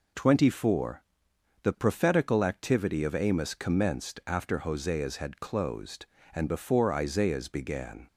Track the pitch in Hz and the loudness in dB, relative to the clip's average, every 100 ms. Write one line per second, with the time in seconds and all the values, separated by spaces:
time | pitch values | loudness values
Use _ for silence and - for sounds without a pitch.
0 | _ - 131 143 135 - 117 87 60 - | _ 0 4 6 6 4 2 2 -2 -8
1 | _ _ _ _ _ _ 104 - 113 - | _ _ _ _ _ _ -4 2 0 2
2 | 170 175 - 110 95 - - 123 95 78 | 2 4 2 2 2 -2 0 0 2 -2
3 | 76 78 104 90 73 - - 87 101 65 | -2 0 2 0 -2 -6 0 2 2 0
4 | - - - 87 - 87 82 76 78 80 | -8 -12 -6 -6 -2 -4 -4 -4 -2 -2
5 | 69 - 73 - - 107 78 55 50 - | -4 -6 -10 -10 -6 -4 -4 -6 -12 -16
6 | - _ - 80 76 82 - 127 110 73 | -18 _ -12 -4 -2 -2 2 2 2 0
7 | 73 82 101 69 - 76 67 71 62 53 | -2 0 0 0 -6 -8 -6 -8 -8 -14
8 | 58 | -18